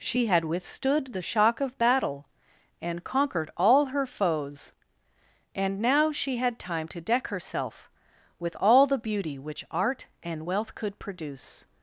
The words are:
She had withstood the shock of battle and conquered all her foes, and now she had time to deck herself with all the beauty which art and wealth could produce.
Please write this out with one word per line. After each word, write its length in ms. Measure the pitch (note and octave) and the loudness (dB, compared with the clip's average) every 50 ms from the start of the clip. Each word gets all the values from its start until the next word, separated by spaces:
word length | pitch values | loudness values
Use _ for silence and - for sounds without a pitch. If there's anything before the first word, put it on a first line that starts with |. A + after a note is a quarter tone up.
| - | -6
She 220 | - - B3+ A#3+ | -2 0 0 2
had 200 | A3 F#3+ E3+ E3 | 4 4 2 2
withstood 680 | D#3 E3 F#3 - - - - - C4 C#4+ D#4 C4+ C4+ A3+ | 2 -2 -2 -4 -8 -10 -2 0 2 2 2 0 -2 -8
the 80 | F#3 | -6
shock 400 | E3+ - - A3 G#3 A3+ A#3 - | -6 -2 2 4 4 4 4 2
of 160 | C#4 B3+ - | -4 -4 -2
battle 500 | _ A#3 A#3+ C4 C4+ A3 D3+ C#3+ C#3 - _ _ _ _ _ _ _ _ _ _ _ | _ 2 2 2 2 0 -2 -6 -8 -12 _ _ _ _ _ _ _ _ _ _ _
and 220 | F3 E3+ E3+ F3 _ | -6 -6 -6 -6 _
conquered 480 | - - C4 C#4+ C#4 - F3 D#3 - _ | -2 0 0 0 2 0 -4 -4 -4 _
all 380 | - F3 G#3 B3 C#4+ D4 C4 C4 | 2 4 6 6 6 4 2 0
her 140 | C#4+ C4+ | -2 -4
foes, 640 | B3+ - - G#3 F3 D#3+ D3+ C#3+ C#3+ D3 C#3+ - - _ _ _ _ _ _ _ _ _ _ _ _ _ _ _ _ _ | -4 -2 0 0 2 2 0 -2 -6 -8 -12 -16 -16 _ _ _ _ _ _ _ _ _ _ _ _ _ _ _ _ _
and 260 | - G3 F#3+ G3 G3 | -4 -2 -2 -2 0
now 320 | A3 A#3+ C4+ D4 D#4 D#4 | 0 2 4 4 2 2
she 260 | D4 - - C#4 C4 | 0 -2 -2 -2 -2
had 200 | A#3 B3+ B3 A3+ | 0 0 -2 -2
time 300 | _ - F#3 F3 D#3+ D#3 | _ -6 -4 -4 -4 -4
to 140 | D#3+ - F3 | -6 -8 -8
deck 260 | E3 - A3+ B3+ - | 0 0 0 0 0
herself 600 | - G#3+ F3+ - - - D#3 C3 A2+ - - - _ _ _ _ _ _ _ _ _ _ _ | -4 -6 -6 -6 -4 -4 -4 -4 -4 -8 -12 -20 _ _ _ _ _ _ _ _ _ _ _
with 180 | F3 E3+ - - | -6 -6 -4 2
all 280 | - G#3 A#3+ C4 C#4 | 4 6 8 8 8
the 100 | C4 C#4 | 6 2
beauty 400 | B3 - G#3+ G#3+ G#3 F3+ D#3 C#3+ | -2 0 -2 -2 -2 -2 -4 -6
which 260 | C3+ C3+ D3+ D3 - - _ | -6 -8 -8 -10 -10 -10 _
art 380 | - E3 G3 A#3+ C4+ - - _ _ _ - | -2 -2 0 0 -2 -4 -12 _ _ _ -8
and 240 | F3 E3 D#3 D#3 | -6 -6 -6 -4
wealth 280 | F3 F#3 G3+ A3 - - | -2 -2 -2 -2 -4 -8
could 260 | - A3 G3+ G3 _ | -6 -6 -6 -6 _
produce. 640 | - G#3 F#3 F3 E3 D3 C#3 C3+ - - - - - _ _ _ | -10 -10 -8 -6 -8 -8 -8 -10 -14 -18 -18 -18 -20 _ _ _